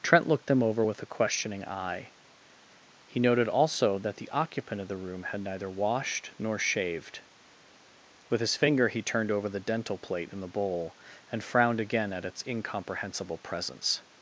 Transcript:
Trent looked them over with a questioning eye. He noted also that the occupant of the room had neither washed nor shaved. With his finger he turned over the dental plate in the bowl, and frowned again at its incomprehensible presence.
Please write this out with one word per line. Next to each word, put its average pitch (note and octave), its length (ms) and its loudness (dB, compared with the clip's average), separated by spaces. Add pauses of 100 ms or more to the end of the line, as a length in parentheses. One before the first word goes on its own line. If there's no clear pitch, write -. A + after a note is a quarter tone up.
Trent E3 240 6
looked D3+ 200 2
them C3 160 6
over A2 200 4
with G#2+ 200 2
a - 60 -10
questioning G#2 600 -2
eye. F#2 440 -6 (960)
He - 120 -2
noted A#2+ 280 6
also A2 500 4
that G2+ 200 -4
the - 140 -10
occupant C#3 480 -2
of F#2+ 80 -8
the F#2+ 100 -6
room F#2 340 -8
had G2+ 100 -6
neither F#2+ 280 -6
washed G#2 680 -2
nor A2 200 -2
shaved. F2 600 -2 (1080)
With A#2 100 2
his A2+ 160 0
finger C3+ 340 4
he A2+ 120 -2
turned A2 300 0
over G#2 180 0
the G2 100 -4
dental A2 380 -4
plate F2 340 -6
in G2 80 -8
the F#2+ 80 -8
bowl, F2 480 -2 (360)
and A2 120 -4
frowned A#2+ 360 4
again G#2+ 320 0
at F#2 140 -6
its - 200 -8
incomprehensible G2 920 -6
presence. - 640 -6 (200)